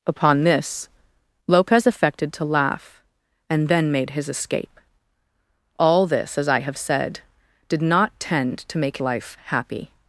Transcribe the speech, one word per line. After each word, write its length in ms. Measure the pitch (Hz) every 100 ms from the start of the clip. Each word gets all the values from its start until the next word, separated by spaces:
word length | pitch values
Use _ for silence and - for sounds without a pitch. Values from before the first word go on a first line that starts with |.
| -
Upon 360 | - 151 143
this 460 | 165 156 - - - _ _ _ _ _ -
Lopez 380 | 180 185 233
affected 460 | 247 - 151 - 151
to 120 | -
laugh, 580 | 151 151 139 - - - _ _ _ _ _
and 180 | 160 151
then 240 | 170 156
made 200 | 139 131
his 180 | 143 139
escape. 500 | - - - - _ _ _ _ _ _ _ _ _ _ -
All 300 | 160 170 185
this, 300 | 135 - -
as 100 | 143
I 120 | 139
have 160 | 143 139
said, 440 | - 139 135 - _ _ _ _ _
did 140 | 160
not 360 | 160 175 220 _
tend 400 | - 156 127 - -
to 80 | 165
make 200 | 139 -
life 360 | 127 120 - - -
happy. 440 | 135 - - - _